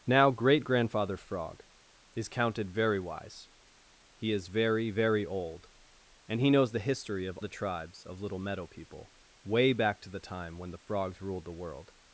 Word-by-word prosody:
Now 135 +2 +8
Great 135 +5 +5
Grandfather 110 -5 +1
Frog - - -8 0.5
is 115 -2 -4
counted 115 -5 -1
very 110 0 +2
wise. 90 -3 -11 0.7
He 110 - -2
is 100 -4 -2
very, 110 +3 +1
very 110 -1 +3
old 90 -3 -7 0.6
and 110 +1 -1
he 140 +2 +6
knows 135 -4 +6
the 115 - -1
history 105 -6 -3
of 95 -1 -7
the 105 - -8
tribes 90 -2 -6
of 90 +2 -13
little 100 -2 -6
meadow 95 -2 -5
people - - -18 0.3
way 120 +6 +5
back 105 -3 +1
to 95 - -14
the 100 +1 -9
time 85 -2 -10
when 90 0 -11
the - - -12
frogs 95 -3 -4
ruled 95 -1 -7
the 85 - -11
world. 85 +1 -12
105 Hz, 180 wpm, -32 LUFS, 95-115 Hz, 0.7 s, Now